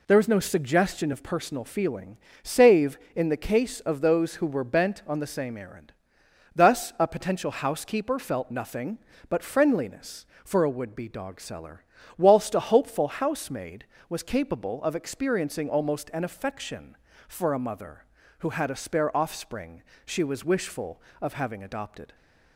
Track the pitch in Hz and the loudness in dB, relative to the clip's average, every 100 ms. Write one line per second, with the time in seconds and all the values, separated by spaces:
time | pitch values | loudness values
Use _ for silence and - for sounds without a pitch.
0 | - 202 220 208 - 180 127 170 190 - | 6 4 6 2 2 -2 2 2 2 0
1 | 156 135 - 165 - 139 110 - 185 104 | -4 -4 -4 -6 -4 -8 -6 -2 -2 -4
2 | 92 104 _ - - - 247 180 143 - | -10 -18 _ -18 -4 8 10 10 4 -4
3 | - - 165 151 - 220 254 - - 143 | -10 -2 0 0 2 0 0 -6 -4 0
4 | 160 165 165 - 160 139 123 160 190 196 | 4 4 2 -2 -4 -2 0 0 0 -4
5 | - 151 147 - 127 110 95 76 73 _ | -6 -6 -4 -6 -8 -10 -14 -18 -20 _
6 | _ _ _ _ _ 160 175 247 - - | _ _ _ _ _ 8 8 8 -4 0
7 | 165 - 185 185 156 - 139 156 - 214 | 0 0 -4 -2 -4 -2 -2 -4 -4 -4
8 | 208 262 - 131 - 120 110 123 131 226 | -2 -6 -2 -4 -4 -8 -8 -8 -8 -10
9 | _ - - - - 269 294 220 107 - | _ -20 -4 -4 0 4 4 4 0 -8
10 | - - - - - 196 151 127 120 110 | -18 -18 -20 -20 -2 2 2 0 -8 -8
11 | 113 107 95 92 - 82 80 82 _ _ | -10 -10 -12 -12 -12 -12 -12 -18 _ _
12 | - - 185 208 - 190 - 226 - - | -20 6 8 8 6 -2 4 2 2 -4
13 | 143 - 277 - - 120 87 95 - - | -4 -2 -4 -4 -8 -10 -10 -14 -20 -20
14 | - 170 - 254 277 139 98 123 156 160 | -10 -10 -2 -2 -2 -4 -4 -4 -4 -4
15 | - - 269 220 147 - 147 147 151 147 | -10 -6 -2 0 -2 -4 -2 0 0 -4
16 | - 160 175 - 269 - - 107 71 - | -6 -8 -8 -6 -8 -8 -12 -12 -14 -20
17 | _ - - - 170 135 123 107 87 - | _ -20 -20 -2 -2 0 -4 -8 -12 -16
18 | _ _ _ _ 165 165 143 135 - 156 | _ _ _ _ -6 -2 -4 -4 -4 0
19 | 151 143 156 - - 113 85 85 _ - | 0 0 -2 -6 -12 -12 -12 -18 _ -20
20 | - - 147 135 151 185 - - 90 82 | -8 -2 -2 -2 0 -2 -2 -8 -10 -12
21 | - - 147 139 127 107 98 110 104 - | -20 -8 -8 -4 -6 -6 -10 -10 -10 -14
22 | - _ _ _ _ | -18 _ _ _ _